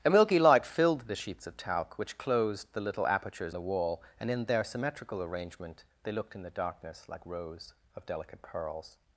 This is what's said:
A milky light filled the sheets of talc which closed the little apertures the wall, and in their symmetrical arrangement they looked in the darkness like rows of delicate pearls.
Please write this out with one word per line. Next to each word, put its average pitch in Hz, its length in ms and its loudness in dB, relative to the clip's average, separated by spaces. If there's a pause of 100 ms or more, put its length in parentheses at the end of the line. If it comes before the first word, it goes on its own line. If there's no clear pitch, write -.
A - 60 4
milky 202 300 8
light 147 260 10
filled 165 360 2
the 110 140 -6
sheets - 300 -10
of 85 120 -12
talc 85 420 -4
which - 180 -6
closed 110 560 -2
the 107 80 -4
little 101 240 -2
apertures 92 500 -2
the 87 80 -8
wall, 87 400 -2 (180)
and 113 100 -4
in 123 140 -2
their 113 180 2
symmetrical 120 640 -6
arrangement 87 640 -10 (180)
they 107 80 -6
looked 107 240 -6
in 98 60 -12
the 87 80 -12
darkness 85 580 -8
like 82 160 -12
rows 85 500 -10 (220)
of - 100 -12
delicate - 360 -8
pearls. 80 560 -8 (180)